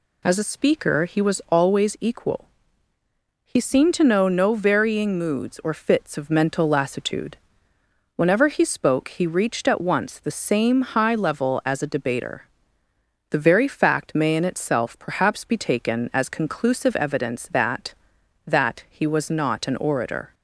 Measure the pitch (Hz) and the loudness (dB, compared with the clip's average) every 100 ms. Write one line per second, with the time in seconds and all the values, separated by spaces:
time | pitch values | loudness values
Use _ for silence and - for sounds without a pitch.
0 | _ _ 180 185 208 - 277 311 165 147 | _ _ -2 0 -2 -2 0 0 0 0
1 | 175 - 202 196 - 170 180 202 208 - | 0 -2 -2 -2 0 2 4 2 0 -2
2 | 220 - - - _ _ _ _ _ _ | -6 -4 -6 -6 _ _ _ _ _ _
3 | _ _ _ _ _ 247 - 269 320 349 | _ _ _ _ _ -4 0 4 4 4
4 | 294 202 190 180 196 226 202 202 220 214 | 4 4 2 2 2 2 2 2 2 0
5 | 208 185 170 135 - - 160 151 - 190 | -2 -2 -2 -4 -6 -6 -6 -4 2 2
6 | - - 147 156 160 - 156 147 139 - | 2 -12 0 2 2 2 2 2 0 -6
7 | - - - - _ _ _ _ _ _ | -8 -8 -8 -16 _ _ _ _ _ _
8 | _ - 170 208 294 - 339 - 151 131 | _ -2 2 4 2 2 -2 2 0 0
9 | - - 175 170 - - - 226 175 147 | -4 -4 -2 0 -2 0 0 0 0 -2
10 | 87 - 147 - - 208 233 262 254 226 | -2 -8 -8 -8 -2 2 2 2 0 0
11 | 220 226 175 147 131 131 131 135 147 147 | 0 0 -2 0 -2 -2 -2 -4 -2 -4
12 | 135 123 55 - - _ _ _ _ _ | -2 -4 -6 -12 -18 _ _ _ _ _
13 | _ _ _ 156 156 185 269 - 151 139 | _ _ _ 2 4 4 2 2 2 2
14 | - 151 156 160 180 - - 120 117 - | -4 -2 0 0 -2 -6 -2 -2 -2 -8
15 | - - 185 - - 113 - 123 - 113 | -12 0 0 0 -6 -4 -2 -2 -2 -4
16 | 120 131 135 - 156 - 233 254 262 - | -2 -4 -4 -4 -6 -2 -2 0 -2 -2
17 | 147 139 120 120 - 131 113 127 - _ | -2 -2 -4 -6 -2 0 0 -2 -10 _
18 | _ _ _ _ - 151 123 - - _ | _ _ _ _ 0 0 0 -4 -20 _
19 | 156 156 - 160 139 107 - 131 151 139 | -2 -2 -2 -2 -2 -2 -4 -4 -2 -2
20 | 101 65 - _ | -4 -8 -10 _